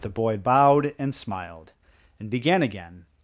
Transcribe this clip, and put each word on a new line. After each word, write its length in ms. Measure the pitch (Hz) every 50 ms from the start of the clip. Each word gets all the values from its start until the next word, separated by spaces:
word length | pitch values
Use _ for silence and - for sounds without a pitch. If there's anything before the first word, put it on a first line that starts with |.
The 80 | - 107
boy 280 | 90 113 113 113 110
bowed 580 | 104 92 127 127 139 139 139 143 147 143 143 147
and 160 | - 139 139
smiled, 600 | 135 - - - 98 92 90 85 85 82 80 - _ _ _ _ _ _ _ _ _ _
and 120 | 107 107
began 320 | 117 127 117 156 180 190
again. 420 | 151 113 98 95 85 85 87 90 87 _ _ _